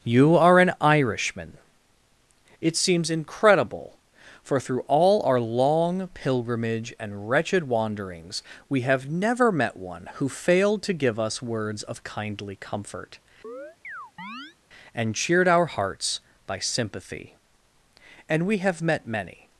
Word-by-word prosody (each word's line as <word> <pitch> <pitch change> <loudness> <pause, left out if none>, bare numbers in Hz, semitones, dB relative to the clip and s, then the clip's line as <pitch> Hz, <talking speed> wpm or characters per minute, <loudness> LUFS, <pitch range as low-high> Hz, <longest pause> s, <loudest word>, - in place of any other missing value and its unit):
"You 135 +8 +6
are 175 +1 +8
an 180 -1 +6
Irishman! 150 -8 +1 1.0
It 165 0 -1
seems 170 -2 +2
incredible; 165 +6 +2 0.4
for - - -1
through 130 -1 -4
all 185 +9 +5
our 130 -1 +2
long 155 +11 0
pilgrimage 115 -3 -3
and 100 -1 -11
wretched 165 +5 +1
wanderings 105 -6 -5 0.3
we 135 -3 -1
have 135 +1 0
never 225 - +1
met 145 -7 -2
one 90 -1 -14
who 140 - -3
failed 190 +9 +1
to 200 -4 -3
give 125 -6 -1
us 110 +5 -4
words 110 -3 -6
of - - -13
kindly 105 -2 -9
comfort, 100 +1 -12 1.8
and 110 -2 -3
cheered 180 - +3
our 175 -1 +5
hearts 100 - -3 0.3
by - - -7
sympathy, - - -5 0.9
and 160 +2 +1
we 215 +1 0
have 190 -3 -2
met 155 -6 -2
many. 100 -6 -8
135 Hz, 125 wpm, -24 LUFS, 110-170 Hz, 1.8 s, are